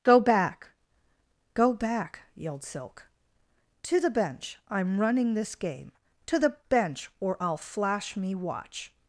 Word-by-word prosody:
"Go 245 -1 +10
back! 225 -7 +2 0.8
Go 240 +1 +5
back!" 230 -2 -3
yelled 140 -4 -9
Silk. - - -11 0.8
"To 355 +1 +3
the 345 -1 +2
bench! 200 - -3
I'm 195 -1 0
running 230 +1 +3
this 215 0 -3
game. - - -7 0.3
To 330 - +1
the 295 -2 +3
bench 205 - +1
or 190 -1 -2
I'll 175 -3 -1
flash 205 +4 -3
me 190 -1 -3
watch!" 180 - -7
210 Hz, 140 wpm, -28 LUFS, 185-240 Hz, 0.8 s, Go